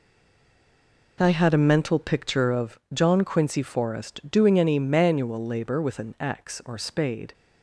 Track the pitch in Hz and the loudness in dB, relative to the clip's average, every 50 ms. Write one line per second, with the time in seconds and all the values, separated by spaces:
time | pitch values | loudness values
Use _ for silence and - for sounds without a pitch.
0 | _ _ _ _ _ _ _ _ _ _ _ _ _ _ _ _ _ _ _ _ | _ _ _ _ _ _ _ _ _ _ _ _ _ _ _ _ _ _ _ _
1 | _ _ _ - 185 180 175 160 175 165 156 151 147 147 151 156 151 - 170 151 | _ _ _ 0 2 2 4 4 2 4 4 4 4 4 4 2 2 0 -2 -2
2 | - - 156 - - - - 135 127 123 123 123 120 113 - _ _ _ 139 - | 0 -2 -4 -4 -4 -4 -2 0 0 0 0 -2 -4 -6 -10 _ _ _ -2 0
3 | 170 170 180 190 196 - - 170 151 143 - 147 131 - - 127 120 113 110 113 | 2 4 4 2 0 0 0 0 0 0 -2 -4 -6 -4 -4 -4 -4 -2 -4 -8
4 | 110 - _ - - 147 - 214 214 208 196 180 170 160 151 143 135 135 147 160 | -10 -12 _ -18 -14 -2 2 4 4 6 4 4 4 4 2 0 0 2 2 2
5 | 175 175 160 143 127 117 113 113 113 117 117 117 113 - 123 156 160 135 - - | 4 2 2 0 -2 -4 -4 -6 -6 -6 -6 -6 -4 -4 -4 -2 -2 -4 -6 -6
6 | 110 113 - _ - 139 113 - _ - - - - - 117 110 - - _ - | -12 -12 -10 _ -8 -8 -8 -8 _ -16 -16 -14 -14 -14 -12 -10 -10 -8 _ -4
7 | 156 131 113 110 104 104 - _ _ _ _ _ | -4 -4 -4 -8 -12 -16 -18 _ _ _ _ _